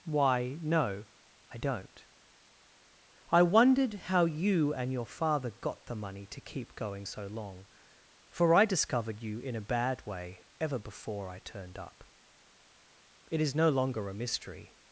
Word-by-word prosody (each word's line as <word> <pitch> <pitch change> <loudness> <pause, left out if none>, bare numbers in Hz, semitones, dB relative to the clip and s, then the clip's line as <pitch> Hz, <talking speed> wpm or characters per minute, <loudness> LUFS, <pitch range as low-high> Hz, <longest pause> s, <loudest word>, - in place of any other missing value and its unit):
"Why 140 -4 +1
no. 145 -11 0 0.4
I - - -12
don't" - - -5 1.2
"I 170 +1 +8
wondered 240 +6 +6
how 185 -3 +2
you 165 -2 +2
and 125 -1 -3
your 125 -2 -3
father 145 0 -1
got 100 - -7
the 120 - -7
money 100 -2 -9
to - - -12
keep - - -10
going 100 -1 -7
so 100 +1 -7
long, 100 -3 -10 0.6
for 170 -1 +4
I 200 - +9
discovered 120 - 0
you 110 0 -6
in 130 -1 -6
a 115 - -4
bad 120 +4 -2
way 90 -2 -9
ever 150 -5 -1
before 105 -2 -8
I 90 0 -12
turned 95 -1 -12
up. 85 -3 -14 1.3
It 160 -1 0
is 145 -3 0
no 160 +2 +5
longer 130 -7 0
a 95 - -8
mystery. 120 +3 -6
125 Hz, 155 wpm, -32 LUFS, 105-160 Hz, 1.3 s, I